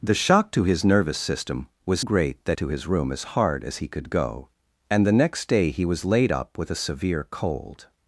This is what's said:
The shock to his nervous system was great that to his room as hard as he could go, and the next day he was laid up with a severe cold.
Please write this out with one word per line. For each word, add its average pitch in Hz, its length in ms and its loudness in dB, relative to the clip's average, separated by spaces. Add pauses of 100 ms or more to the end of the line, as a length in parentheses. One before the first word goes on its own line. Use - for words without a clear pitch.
The 104 120 2
shock 208 380 4
to 107 100 2
his 87 200 2
nervous 95 360 4
system 65 480 -6 (180)
was 92 160 0
great 82 460 0
that 82 100 0
to 76 140 -4
his 73 180 -6
room 76 260 -2
as - 220 -10
hard 78 280 0
as 58 140 -10
he 80 100 -8
could 73 220 -10
go, 64 400 -4 (400)
and 104 160 4
the 104 80 4
next 147 340 2
day 95 220 2
he 87 160 -2
was 85 220 -2
laid 113 260 2
up 64 240 -6
with 85 140 -6
a - 120 -4
severe 78 460 -4
cold. - 600 -6 (200)